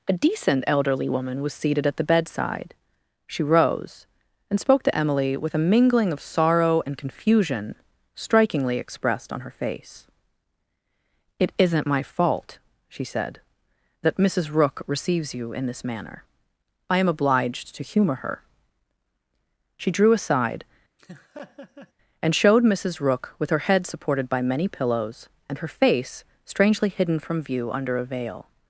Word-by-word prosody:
A 190 Hz, -, +2 dB
decent 185 Hz, -, +1 dB
elderly 140 Hz, -2 st, +1 dB
woman 130 Hz, +1 st, -3 dB
was 145 Hz, 0 st, -4 dB
seated 145 Hz, -1 st, -1 dB
at 145 Hz, -, 0 dB
the 160 Hz, -, 0 dB
bedside. 165 Hz, +1 st, -1 dB, 0.5 s
She -, -, -3 dB
rose, 160 Hz, +2 st, +2 dB, 0.4 s
and 205 Hz, 0 st, 0 dB
spoke 270 Hz, +4 st, +4 dB
to -, -, +1 dB
Emily 140 Hz, -3 st, 0 dB
with 155 Hz, +2 st, -5 dB
a 155 Hz, 0 st, +1 dB
mingling 230 Hz, +2 st, +4 dB
of 145 Hz, -, -5 dB
sorrow 165 Hz, +1 st, +2 dB
and 140 Hz, 0 st, -7 dB
confusion 140 Hz, -, 0 dB, 0.4 s
strikingly 150 Hz, -, +2 dB
expressed -, -, -4 dB
on -, -, -7 dB
her -, -, -12 dB
face. -, -, -8 dB, 1.3 s
"It -, -, +1 dB
isn't 170 Hz, -5 st, +3 dB
my 140 Hz, -2 st, +1 dB
fault," 175 Hz, +4 st, -2 dB, 0.3 s
she -, -, -9 dB
said, -, -, -6 dB, 0.6 s
"that 160 Hz, 0 st, +1 dB
Missus 185 Hz, -4 st, +1 dB
Rook 150 Hz, -2 st, +2 dB
receives 150 Hz, 0 st, -2 dB
you 115 Hz, -2 st, -7 dB
in 130 Hz, +2 st, -4 dB
this 125 Hz, +1 st, -8 dB
manner; 115 Hz, -5 st, -9 dB, 0.6 s
I 185 Hz, -, +3 dB
am 185 Hz, -2 st, +3 dB
obliged 135 Hz, -5 st, 0 dB
to 145 Hz, -, -8 dB
humor 185 Hz, 0 st, +1 dB
her." -, -, -8 dB, 1.3 s
She 190 Hz, -, -3 dB
drew 205 Hz, +5 st, +6 dB
aside, 225 Hz, -, -1 dB, 1.6 s
and 160 Hz, 0 st, +2 dB
showed 220 Hz, +6 st, +6 dB
Missus 185 Hz, -7 st, +1 dB
Rook 130 Hz, -2 st, -1 dB
with 150 Hz, -, -3 dB
her 150 Hz, -2 st, 0 dB
head 190 Hz, -2 st, +3 dB
supported 135 Hz, -6 st, -3 dB
by 130 Hz, -1 st, -1 dB
many 130 Hz, +9 st, -1 dB
pillows, 115 Hz, -, -4 dB, 0.2 s
and 140 Hz, 0 st, -7 dB
her 160 Hz, -, -6 dB
face 145 Hz, -, +1 dB, 0.2 s
strangely 210 Hz, +1 st, +3 dB
hidden 180 Hz, -4 st, -1 dB
from 165 Hz, +1 st, -5 dB
view 125 Hz, -3 st, -4 dB
under 130 Hz, -2 st, -3 dB
a 125 Hz, -, -3 dB
veil. 125 Hz, -3 st, -8 dB
155 Hz, 150 wpm, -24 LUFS, 135-185 Hz, 1.6 s, drew